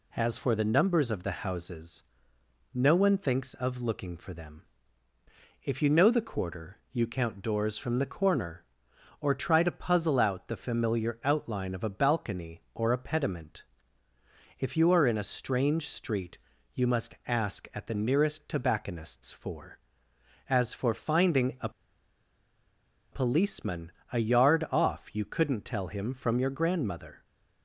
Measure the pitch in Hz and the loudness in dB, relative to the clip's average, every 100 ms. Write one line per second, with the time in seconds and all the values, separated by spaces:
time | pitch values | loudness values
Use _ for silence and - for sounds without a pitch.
0 | _ - 117 - 131 110 107 120 185 170 | _ -2 -2 0 0 2 2 2 2 2
1 | 117 101 95 90 98 90 - 82 82 - | 2 -2 -2 -4 -4 -4 -6 -10 -10 -14
2 | _ _ _ _ _ _ _ 123 135 175 | _ _ _ _ _ _ _ 2 4 6
3 | 202 196 - 127 131 - 127 123 120 107 | 4 4 2 -2 -2 -4 -4 -2 -2 -2
4 | 92 85 - 82 78 78 _ _ _ _ | -6 -8 -10 -10 -12 -16 _ _ _ _
5 | _ _ _ - - _ - 131 147 156 | _ _ _ -20 -20 _ -6 0 4 6
6 | 202 233 226 - 87 85 82 - _ 123 | 6 4 -2 -4 -4 -6 -14 -16 _ -2
7 | 117 131 120 98 113 104 107 - 131 123 | 0 0 -2 -2 -2 0 0 -2 -2 -2
8 | 135 - 196 156 87 85 _ _ _ _ | -2 0 0 2 -2 -8 _ _ _ _
9 | - - 143 135 - 165 170 - - 175 | -20 -4 -2 -2 2 2 2 -2 0 2
10 | 160 135 107 92 - 110 - 117 113 117 | 2 2 2 0 -8 -8 -2 0 2 0
11 | 110 117 135 151 - 104 95 92 107 101 | -2 -2 -2 -2 -2 -4 -4 -2 -4 0
12 | 139 160 - 92 82 82 _ - 113 123 | 2 2 -2 -6 -8 -14 _ -2 0 0
13 | - 156 131 87 78 - _ _ _ _ | -2 -2 -2 -4 -10 -18 _ _ _ _
14 | _ _ _ _ - _ 127 160 165 180 | _ _ _ _ -20 _ -4 2 4 6
15 | 135 107 101 - - 127 139 160 - - | 4 2 -2 -8 -2 0 2 0 -4 -10
16 | - 104 87 - _ _ _ - 123 120 | -2 -2 -2 -14 _ _ _ -2 0 0
17 | - - - 120 101 - - 123 - 104 | -2 -10 -4 -2 -2 -6 -10 -10 -4 -2
18 | 110 139 151 - - 147 127 113 - 85 | 0 2 2 -2 -6 -2 0 0 -4 -8
19 | 80 - - - 98 78 - - _ _ | -10 -12 -14 -10 -10 -10 -12 -20 _ _
20 | _ _ _ _ - 131 120 - 123 110 | _ _ _ _ -2 0 0 0 0 0
21 | - 156 185 143 127 127 117 - _ _ | 0 2 4 4 0 -2 -10 -10 _ _
22 | _ _ _ _ _ _ _ _ _ _ | _ _ _ _ _ _ _ _ _ _
23 | _ - 127 139 202 - 104 85 82 _ | _ -2 0 2 0 -2 -6 -6 -10 _
24 | _ 120 110 120 135 156 156 135 147 73 | _ -4 2 4 6 4 0 0 0 -2
25 | - 104 104 - 147 113 - 107 90 101 | -8 -6 -4 -2 0 0 -2 -4 -4 -4
26 | 104 131 120 120 131 139 165 180 113 85 | -4 -2 0 0 -2 -2 -2 0 -2 -4
27 | 78 - _ _ _ _ | -10 -18 _ _ _ _